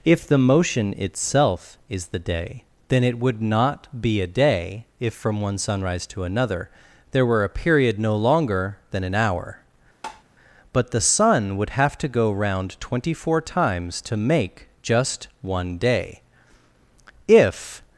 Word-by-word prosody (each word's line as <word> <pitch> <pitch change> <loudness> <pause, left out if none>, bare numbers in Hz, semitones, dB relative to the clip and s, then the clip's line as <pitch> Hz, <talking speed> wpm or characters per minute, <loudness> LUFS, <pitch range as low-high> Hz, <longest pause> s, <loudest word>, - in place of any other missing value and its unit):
If 165 0 +4
the 145 -2 +4
motion 130 - +3
itself 95 -2 0
is 95 -2 -7
the 90 - -6
day, 90 +9 -6 0.3
then 130 -2 +3
it 125 -1 0
would 125 -2 0
not 110 +6 0
be 110 -2 0
a 90 - -2
day 105 -2 0
if 115 -3 -3
from 105 -2 -4
one 100 -1 -3
sunrise 95 -3 -3
to 95 - -9
another 100 +5 -3 0.4
there 130 -1 +3
were 115 -3 +2
a 100 - -1
period 135 - +2
no 110 -1 0
longer 105 - +1
than 100 -2 -4
an 90 0 -5
hour. 105 -4 -1 1.1
But 125 -1 0
the 120 - 0
sun 115 - +4
would 105 +1 -3
have 140 +1 +1
to 155 - -3
go 120 -4 +1
round 95 -2 -3
twenty 125 +7 -4
four 160 +1 -1
times 90 - -2
to 115 - -5
make 120 - -1
just 120 +3 0 0.2
one 90 -2 -5
day. 120 +4 -1 1.1
If - - +5
110 Hz, 155 wpm, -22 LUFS, 95-130 Hz, 1.1 s, If